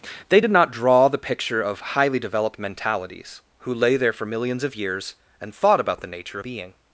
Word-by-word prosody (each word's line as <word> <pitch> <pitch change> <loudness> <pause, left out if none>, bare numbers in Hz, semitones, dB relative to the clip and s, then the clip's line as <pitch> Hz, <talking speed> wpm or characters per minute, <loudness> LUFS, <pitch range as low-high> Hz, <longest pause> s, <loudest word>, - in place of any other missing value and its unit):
They 195 +3 +8
did 230 0 0
not 175 -6 +5
draw 125 +2 +5
the 145 +1 -2
picture 110 -5 -3
of 100 -1 -5
highly 140 -2 +1
developed 110 -3 -4
mentalities 100 -1 -7 0.2
who 125 - -6
lay 120 +2 +2
there 125 -4 +1
for 110 - -8
millions 120 +4 -5
of 145 -4 -4
years 95 -2 -6 0.3
and - - -12
thought - - +4
about - - -3
the - - -11
nature 90 +3 -11
being. 105 -7 -12
120 Hz, 200 wpm, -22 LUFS, 105-130 Hz, 0.3 s, They